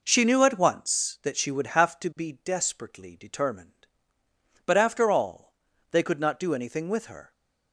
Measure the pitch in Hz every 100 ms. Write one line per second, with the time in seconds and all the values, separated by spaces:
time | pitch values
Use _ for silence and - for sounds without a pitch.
0 | - - 233 262 269 202 170 107 - -
1 | - - 143 - 147 139 - 165 170 -
2 | 180 156 165 131 - 185 - - 113 -
3 | 92 85 104 - 139 98 85 _ _ _
4 | _ _ _ _ _ _ - 180 226 -
5 | 226 165 101 - _ _ _ _ _ 170
6 | 160 147 151 139 180 135 120 160 165 220
7 | - 82 - _ _ _ _